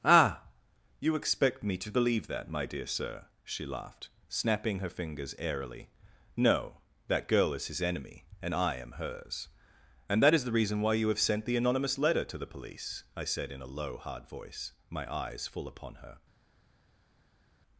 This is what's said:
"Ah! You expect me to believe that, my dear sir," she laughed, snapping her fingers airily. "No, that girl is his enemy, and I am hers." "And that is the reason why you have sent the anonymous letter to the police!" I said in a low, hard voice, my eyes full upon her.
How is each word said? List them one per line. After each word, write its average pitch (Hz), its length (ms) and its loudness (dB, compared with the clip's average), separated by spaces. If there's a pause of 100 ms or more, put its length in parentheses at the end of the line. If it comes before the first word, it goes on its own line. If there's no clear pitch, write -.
"Ah! 147 420 6 (540)
You 156 160 2
expect - 460 2
me 98 160 0
to 104 140 -8
believe 120 340 4
that, 62 240 -4
my 76 160 -2
dear 65 220 -6
sir," 55 400 -6 (160)
she - 240 -8
laughed, 58 420 -8 (200)
snapping 107 500 0
her 95 100 -2
fingers 76 480 -4
airily. 67 540 -4 (440)
"No, 87 460 2 (260)
that 82 200 2
girl 95 260 4
is 67 140 -4
his 76 160 -4
enemy, 80 420 -4 (160)
and 87 140 -2
I 85 220 2
am 60 160 -10
hers." 71 560 -8 (600)
"And 107 140 4
that 151 100 8
is 147 100 2
the 117 140 2
reason 107 240 2
why 110 140 4
you 110 140 2
have 107 100 2
sent 107 260 0
the 120 120 0
anonymous 127 420 0
letter 143 260 2
to - 140 -10
the 69 100 -6
police!" - 540 -10 (120)
I 82 100 -4
said 71 260 -4
in 67 100 -10
a 65 140 -10
low, 69 220 -4
hard 62 300 -10
voice, 53 440 -12 (180)
my 78 240 -4
eyes 62 320 -4
full 76 240 -6
upon 65 280 -12
her. 57 240 -16 (1600)